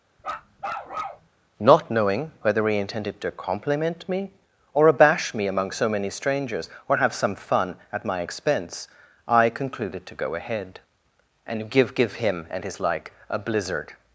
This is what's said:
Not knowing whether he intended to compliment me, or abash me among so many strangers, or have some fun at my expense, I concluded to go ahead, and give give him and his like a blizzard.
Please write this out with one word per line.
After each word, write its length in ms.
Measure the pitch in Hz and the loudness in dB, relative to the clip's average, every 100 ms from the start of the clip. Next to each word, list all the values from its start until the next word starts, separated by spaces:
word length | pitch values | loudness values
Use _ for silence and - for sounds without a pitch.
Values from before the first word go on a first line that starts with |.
| _ _ - - _ _ - 1077 - - 1077 - _ _ _ _ | _ _ -12 -12 _ _ -10 -10 -10 -10 -10 -12 _ _ _ _
Not 300 | 110 165 - | 6 6 6
knowing 420 | 113 101 101 156 - | 2 2 0 -4 -2
whether 260 | 110 104 107 | 0 2 2
he 80 | 104 | 0
intended 460 | 101 113 101 - | -2 -4 -6 -6
to 100 | 90 | -8
compliment 800 | - - 98 143 147 160 170 - | -6 -4 -4 -2 0 -2 -4 -6
me, 200 | 185 196 _ _ _ _ | -6 -6 _ _ _ _
or 140 | 147 160 | 4 6
abash 460 | 131 151 170 - | 8 6 6 -4
me 140 | 117 98 | -2 0
among 240 | 95 95 | 0 -2
so 160 | - 117 | -2 0
many 220 | 104 98 | 0 -4
strangers, 580 | - 139 139 131 101 - - - | -4 -4 -2 -4 -6 -8 -16 -2
or 80 | 135 | 2
have 160 | 127 | 2
some 200 | - 113 | 0 -2
fun 440 | 95 - 123 92 82 - | -4 -2 0 0 -6 -8
at 100 | 104 | -6
my 160 | 110 92 | -4 -4
expense, 680 | 85 - - 127 87 - - - - _ - | -4 -4 -2 -2 -4 -12 -16 -20 -20 _ 2
I 220 | 117 117 | 4 4
concluded 580 | 117 135 135 104 - - | 2 -6 -4 -6 -6 -12
to 80 | |
go 220 | 76 69 82 | -6 -4 -4
ahead, 460 | - 110 95 92 _ _ _ _ _ _ - | -6 -6 -8 -16 _ _ _ _ _ _ -8
and 240 | 113 110 | -8 2
give 240 | 135 117 | 4 4
give 220 | - 113 - | 2 0 2
him 300 | 110 90 80 | -2 -2 -6
and 160 | 95 95 | -8 -8
his 120 | - | -4
like 360 | 90 82 - - - | -2 -2 -8 -20 -8
a 80 | 107 | -6
blizzard. 560 | 107 110 92 80 76 - _ | -2 -2 -2 -6 -8 -18 _